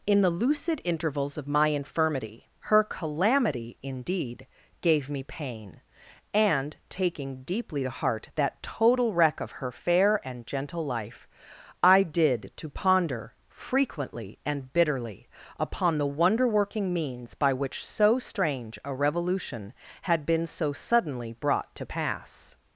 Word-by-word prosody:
In 200 -1 +5
the 185 -2 +4
lucid 290 - +1
intervals 155 -4 -1
of 145 -2 -6
my 150 +1 +4
infirmity, 145 -6 -2 0.2
her 215 0 +7
calamity, 165 - 0
indeed, 130 -1 -4 0.3
gave 150 -5 +2
me 140 -2 -3
pain, 120 - -9 0.5
and, 155 -9 +2
taking 140 -8 -2
deeply 175 - -2
to 130 - -3
heart 110 -2 -2
that 145 -3 -1
total 235 0 +3
wreck 165 -3 +4
of - - -6
her 125 -2 -5
fair 190 +8 +3
and 125 -3 -9
gentle 145 +5 -3
life, 115 -6 -6 0.6
I 190 +2 +9
did 155 - +1
to 155 - -7
ponder, 170 -7 0
frequently 140 - -3
and 140 -3 -4
bitterly, 135 - 0 0.3
upon 170 -4 0
the 145 - +1
wonder 180 - +3
working 205 -3 0
means 130 -9 -4
by 140 -2 +3
which 135 +1 -2
so 215 +3 +4
strange 140 - -2
a 140 -1 -5
revolution 145 - -1 0.3
had 165 -4 +1
been 165 +1 +1
so 150 -2 +1
suddenly 140 - +1
brought 140 +5 -2
to - - -4
pass. - - -3
150 Hz, 135 wpm, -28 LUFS, 130-185 Hz, 0.6 s, I